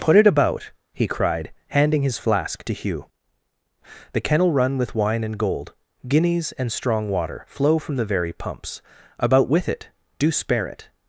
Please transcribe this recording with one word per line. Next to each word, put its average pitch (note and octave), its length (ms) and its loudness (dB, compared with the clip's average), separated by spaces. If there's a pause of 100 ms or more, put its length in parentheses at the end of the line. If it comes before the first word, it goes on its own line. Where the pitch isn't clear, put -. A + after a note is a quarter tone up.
'Put D#3+ 140 4
it G#3 100 8
about!' C#3+ 460 2 (240)
he A2+ 120 0
cried, E2 440 -2 (160)
handing D3 340 2
his C3+ 160 -2
flask G2 460 -2
to A2+ 100 -4
Hugh. F2 320 -4 (1080)
'The A#2 80 0
kennel E3+ 300 2
run C3+ 260 2
with B2 180 -2
wine A2 280 0
and G#2+ 140 -6
gold. F2 360 -2 (340)
Guineas E3 460 0
and A#2+ 180 -4
strong A2 380 -2
water E2 360 -2
flow D#3 320 0
from C#3+ 200 -4
the A2+ 80 0
very F2+ 260 -2
pumps. - 500 -10 (380)
About B2 300 4
with E3+ 180 0
it, - 220 -6 (280)
do D#3 140 2
spare A#2 340 -2
it! - 240 -14 (180)